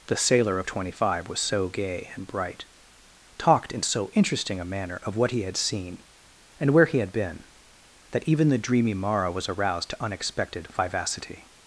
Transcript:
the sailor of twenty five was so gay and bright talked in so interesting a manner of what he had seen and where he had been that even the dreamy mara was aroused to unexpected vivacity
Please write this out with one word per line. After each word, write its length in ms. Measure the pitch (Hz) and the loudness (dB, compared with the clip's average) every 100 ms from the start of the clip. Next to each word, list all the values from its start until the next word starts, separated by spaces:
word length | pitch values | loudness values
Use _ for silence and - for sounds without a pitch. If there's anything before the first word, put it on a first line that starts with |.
| - | -2
the 100 | - | 0
sailor 420 | - 127 107 92 | 4 4 4 0
of 80 | |
twenty 260 | 92 104 92 | -2 -4 -6
five 380 | - 107 87 85 | -2 0 0 -4
was 100 | 87 | -6
so 300 | - 104 92 | -2 0 -2
gay 420 | 98 95 87 - | -4 -4 -6 -8
and 120 | - 95 | -14 -8
bright 380 | 98 87 87 - - - - - - - - | -6 -6 -8 -18 -20 -20 -20 -20 -20 -20 0
talked 340 | - 156 - | 4 4 4
in 100 | 117 | -6
so 280 | - 120 98 | -2 -2 0
interesting 460 | 214 196 143 - 95 | 2 4 0 -4 -6
a 40 | |
manner 380 | 87 98 90 90 | -4 -6 -6 -6
of 120 | - 104 | -4 0
what 160 | 120 | 0
he 100 | 120 | 0
had 140 | 95 92 | -4 -4
seen 460 | - 107 90 90 - - - - - - | -4 -4 -6 -12 -16 -20 -20 -20 -20 -2
and 120 | 139 | 4
where 140 | 151 160 | 6 6
he 140 | 135 | 4
had 120 | 95 | 0
been 320 | 113 92 80 - - - - - - - | -2 -4 -6 -16 -20 -20 -20 -20 -20 -6
that 160 | 127 - | -4 2
even 220 | 156 156 | 4 4
the 80 | 127 | 4
dreamy 360 | 107 123 117 | 4 4 4
mara 380 | 98 98 107 92 | 0 0 2 2
was 160 | 90 95 | -2 -4
aroused 420 | 92 98 87 - | 0 0 0 -6
to 120 | - | -6
unexpected 680 | 113 95 - - 98 - 85 | -6 -6 -6 -4 -4 -6 -6
vivacity 760 | - 90 92 85 - - - - - | -4 -2 -2 -4 -8 -10 -16 -18 -20